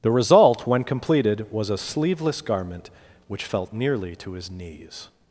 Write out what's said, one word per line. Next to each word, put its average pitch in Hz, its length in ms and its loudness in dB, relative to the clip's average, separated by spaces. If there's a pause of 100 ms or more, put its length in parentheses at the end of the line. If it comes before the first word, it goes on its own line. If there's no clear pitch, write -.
The 113 100 2
result 127 540 6
when 123 180 2
completed 120 680 0
was 107 180 -4
a 98 80 0
sleeveless 160 640 -4
garment 90 480 -6 (380)
which - 160 -8
felt 98 320 -6
nearly 110 440 -4
to 95 160 -12
his 90 180 -12
knees. 85 580 -16 (220)